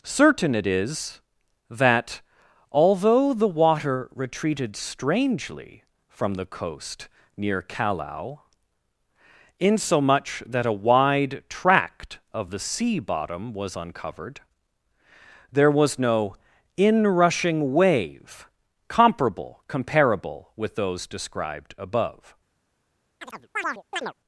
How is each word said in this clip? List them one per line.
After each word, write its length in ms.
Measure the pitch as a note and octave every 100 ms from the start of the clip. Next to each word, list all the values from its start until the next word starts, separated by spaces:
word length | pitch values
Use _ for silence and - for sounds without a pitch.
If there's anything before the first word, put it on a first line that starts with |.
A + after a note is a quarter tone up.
Certain 520 | - - D4+ - E3
it 100 | A2+
is 560 | G2 F#2 G#2+ D#3 - - _ _ _ _ _
that, 520 | A2+ B2+ A#2+ - - _ _ _ _ _
although 640 | C#3+ F3 G3 G#3+ A#3+ C#4
the 140 | A#3 G#3+
water 600 | D#3 D#3+ D3+ C#3 C3 -
retreated 600 | - C3 - D#3+ C#3+ A#2+
strangely 1080 | G2+ - - C3 G3+ C#4 F#3+ - D2 - - _ _ _
from 260 | - G#2
the 100 | F#2
coast 640 | F#2+ - F2 D2+ - - - _ _ -
near 240 | G#2 F#2+
Callao, 800 | - - G#2+ F#2 C#2+ D2+ G#2 D3 _ _ _ _ _ _ _ _ _ _ _ _
insomuch 840 | F#3 G#3+ - D#3+ C#3 C#3 - - -
that 180 | B2
a 60 | A#2
wide 720 | G#2 G#2+ B2+ C#3 C#3 C#3+ C#3 _
tract 680 | - F#3 F#3 F2 _ - - _
of 180 | A2 F#2
the 100 | G2
sea 380 | - - A#3+ G3+
bottom 540 | G2 E2 D2+ F2 A#2
was 220 | G2+ G2+ F2+
uncovered, 640 | E2+ - E2 D#2 F#2 C#3 _ _ _ _ _ _ _ _ - - _
there 200 | C#3 D3
was 280 | C#3+ D3 -
no 360 | B2 A2+ G2+ - _ _ _ -
inrushing 960 | G#3 A3 G#3 F3 F3 - F3 D#3+ C#3+
wave 760 | C#3+ F#3+ C3+ D#2+ C#2 - - - _ _ _ _
comparable 720 | - A#3 - B2 F2 B1+ - -
comparable 840 | C3 - D#3 C3+ F#2+ D#2 D2 - -
with 180 | G#2+
those 320 | - F#2+ F2+ -
described 680 | G2 - G2 D#2+ D2 C#2+ -
above. 560 | F#2+ A#2 F2 - - _ _ _ _ _ _ _ _ _ D#4+ - A3+ - E4+ A3 _ F4+ A3 -